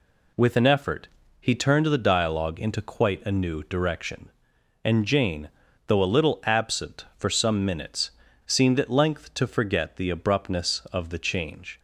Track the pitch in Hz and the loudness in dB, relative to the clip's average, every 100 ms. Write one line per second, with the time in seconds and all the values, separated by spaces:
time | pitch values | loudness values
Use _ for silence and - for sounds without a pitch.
0 | _ _ _ - 120 120 127 143 - 76 | _ _ _ 2 2 4 4 2 -2 -8
1 | - _ _ _ - 117 135 147 156 147 | -12 _ _ _ -2 0 2 2 2 2
2 | 104 90 82 80 80 82 110 104 - - | 2 2 2 -2 -4 -4 -6 -6 -10 0
3 | 110 92 104 98 90 78 78 92 90 82 | 0 0 -2 -2 -2 -6 -6 -2 -2 -4
4 | - - - _ _ _ _ _ 110 113 | -10 -14 -18 _ _ _ _ _ 0 2
5 | 104 143 110 76 78 _ _ _ - 104 | 2 0 0 -4 -12 _ _ _ 0 2
6 | 92 123 160 - - 110 110 - 78 - | 4 2 2 0 0 0 0 -8 -8 -14
7 | - _ 101 - 113 104 98 82 - - | -20 _ -4 0 0 0 -2 -4 -8 -8
8 | - _ _ _ - - 131 127 120 127 | -8 _ _ _ -6 2 4 2 0 2
9 | 156 147 - - 123 - 104 95 76 - | 2 -2 -12 -4 -2 -2 0 -2 -2 -4
10 | 90 82 101 98 - 87 - - - 92 | -4 -2 0 0 0 -4 -4 -6 -6 -8
11 | 82 85 - 92 78 95 92 - | -6 -8 -4 -6 -6 -12 -18 -18